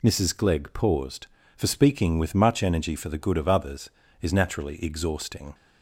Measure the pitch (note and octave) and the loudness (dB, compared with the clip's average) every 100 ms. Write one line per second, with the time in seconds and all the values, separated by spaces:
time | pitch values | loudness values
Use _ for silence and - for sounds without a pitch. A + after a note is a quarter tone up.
0 | A2+ - F2 - G#2 D#2 C#2 - A2 D2+ | 4 4 0 2 2 2 -2 -2 0 0
1 | C2 - - _ _ - G2+ - C#3+ - | -2 -12 -18 _ _ -4 -4 4 4 4
2 | F2+ D#2+ D#2+ G2 A2 A#2 F#2+ E2 D#2 D#2 | 0 2 0 4 4 4 0 0 -2 -6
3 | - D#2 F#2+ E2+ D2+ F#2+ C#2+ C#2 - _ | -6 -4 -2 0 2 2 0 -14 -16 _
4 | _ _ F2 F#2+ F#2 - C#2+ D2+ E2 D#2 | _ _ 0 2 0 -2 -8 -6 -8 -4
5 | E2 D2+ - - C#2+ - _ _ | -4 -4 -8 -12 -14 -18 _ _